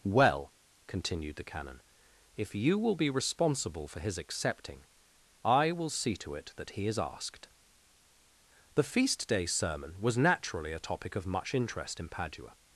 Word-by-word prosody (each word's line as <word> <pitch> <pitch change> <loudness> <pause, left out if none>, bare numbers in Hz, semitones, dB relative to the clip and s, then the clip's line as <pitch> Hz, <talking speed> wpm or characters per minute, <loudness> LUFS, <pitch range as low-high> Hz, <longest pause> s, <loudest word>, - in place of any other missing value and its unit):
"Well," 70 -8 +6 0.4
continued 75 -4 -4
the - - -9
canon, 70 -4 -10 0.5
"if 105 -1 -5
you 155 - +4
will 220 -2 +3
be 160 -4 +3
responsible 135 - +1
for - - -11
his - - -3
accepting, - - -4 0.6
I 155 +3 +7
will 170 -2 -3
see 120 -7 0
to 75 - -9
it 75 - -10
that - - -10
he 100 - -4
is 110 0 0
asked." 110 - -5 1.3
The 150 - +6
feast 260 - +3
day 90 - +2
sermon 80 -2 -1
was 120 +3 +2
naturally 125 - +3
a 80 - -5
topic - - -6
of 100 -3 -4
much 95 +9 -3
interest 125 -4 -2
in - - -8
Padua. - - -8
110 Hz, 160 wpm, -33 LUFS, -, 1.3 s, I